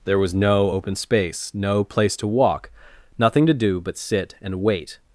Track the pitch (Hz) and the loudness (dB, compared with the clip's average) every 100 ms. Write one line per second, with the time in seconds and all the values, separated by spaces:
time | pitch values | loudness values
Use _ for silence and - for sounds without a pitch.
0 | - 98 95 95 101 101 101 92 101 98 | 0 0 2 2 2 4 2 0 -4 -8
1 | - 113 87 - - 101 101 101 101 - | 0 0 0 -6 -10 -6 -2 0 0 0
2 | 104 - 107 117 120 71 - - - - | 0 -2 -4 2 2 0 -8 -20 -20 -20
3 | _ - 113 147 160 143 107 92 92 - | _ 0 2 4 4 2 0 0 -6 -10
4 | - 104 92 - 98 95 104 95 73 - | -4 -4 -4 -12 -8 -2 0 0 -6 -18
5 | _ | _